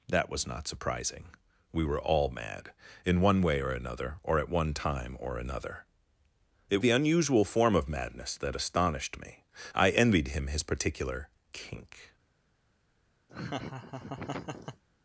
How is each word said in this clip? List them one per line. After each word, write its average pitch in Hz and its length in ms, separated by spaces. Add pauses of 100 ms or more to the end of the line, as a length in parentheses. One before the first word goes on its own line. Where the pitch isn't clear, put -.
That 85 220
was - 180
not 62 200
surprising. - 580 (460)
We 82 140
were 73 160
all 76 280
mad, 53 420 (340)
in 90 160
one 98 200
way 76 200
or 67 100
another 62 520
or 80 160
at 69 100
one 78 240
time 64 460
or 62 180
another. 62 480 (840)
It 98 120
the 117 120
unusual 143 520
form 113 320
of 71 120
madness 60 500
that 67 180
astonished 78 640
me. - 240 (300)
I 98 160
envied 98 380
him 69 200
his 73 160
particular - 680 (220)
"kink." - 600 (3000)